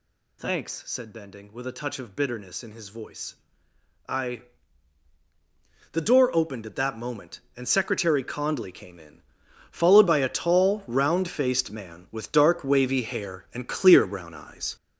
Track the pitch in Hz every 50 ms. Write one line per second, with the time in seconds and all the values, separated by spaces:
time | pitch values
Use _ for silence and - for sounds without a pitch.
0 | _ _ _ _ _ _ _ _ - - 185 156 - - - - - - - -
1 | 117 110 95 113 104 98 95 101 101 104 101 120 120 127 127 - 147 143 - -
2 | 127 107 98 - 143 131 120 107 101 92 87 - - 110 107 117 107 98 101 117
3 | 110 87 80 - - - - _ _ _ _ _ _ _ _ _ _ _ _ _
4 | _ - 127 131 131 123 123 113 - _ _ _ _ _ _ _ _ _ _ _
5 | _ _ _ _ _ _ _ _ _ _ _ _ _ _ _ _ _ _ - 165
6 | 156 196 247 262 262 - - 165 160 - 139 117 107 110 95 135 135 139 127 113
7 | 117 123 120 101 90 87 - - _ _ _ 123 127 - - 196 185 - 196 -
8 | - 170 151 139 123 - - 147 147 151 156 131 101 92 90 - 110 92 87 85
9 | 78 76 - - _ _ _ _ _ _ _ - - _ - - 170 175 196 208
10 | 202 170 160 147 135 127 - - - 170 175 180 185 196 208 214 208 - 117 131
11 | 139 147 165 185 190 160 - - 135 127 127 - - - 104 110 98 85 82 85
12 | 90 _ - 110 - - - 151 147 160 170 135 - 135 139 139 135 127 135 131
13 | 113 107 127 113 101 98 92 92 - _ - 123 120 - - - - 190 175 139
14 | 107 92 101 92 87 85 82 76 78 78 76 - - - - _ _ _ _